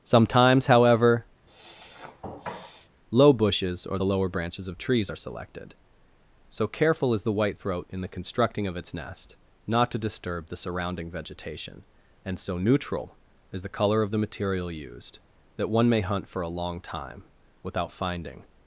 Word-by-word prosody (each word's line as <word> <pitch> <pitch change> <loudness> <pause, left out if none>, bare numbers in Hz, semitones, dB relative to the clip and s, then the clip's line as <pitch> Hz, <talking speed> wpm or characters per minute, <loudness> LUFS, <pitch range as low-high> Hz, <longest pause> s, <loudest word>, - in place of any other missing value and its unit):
Sometimes, 125 +3 +6
however, 120 -2 +6 1.8
low 140 +6 +9
bushes 100 -6 0
or 95 - -4
the 95 0 -1
lower 95 -1 +1
branches 90 +1 -6
of 90 -1 -9
trees 115 -4 0
are - - -8
selected. - - -13 0.7
So 110 - -2
careful 155 0 +1
is 105 - -1
the 110 - 0
White 105 -1 -1
Throat 90 -3 -6
in 95 - -8
the 90 - -6
constructing 105 +3 -2
of 90 -2 -6
its 90 - -10
nest - - -11 0.3
not 120 +3 +2
to 120 - -4
disturb 90 -7 -6
the 90 - -10
surrounding 90 -1 -5
vegetation, 80 -3 -11 0.4
and 95 -2 -6
so 95 - -3
neutral 120 +11 0 0.3
is 95 - -8
the 100 - -8
color 105 +2 +1
of 105 - -2
the 110 - -1
material 95 -4 -3
used, 70 -7 -11 0.4
that - - -2
one 115 +2 +4
may 115 -2 +4
hunt 100 -1 -3
for 95 - -7
a 85 - -4
long 85 0 -6
time - - -11 0.4
without - - -5
finding 90 -4 -7
100 Hz, 160 wpm, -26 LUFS, 90-115 Hz, 1.8 s, low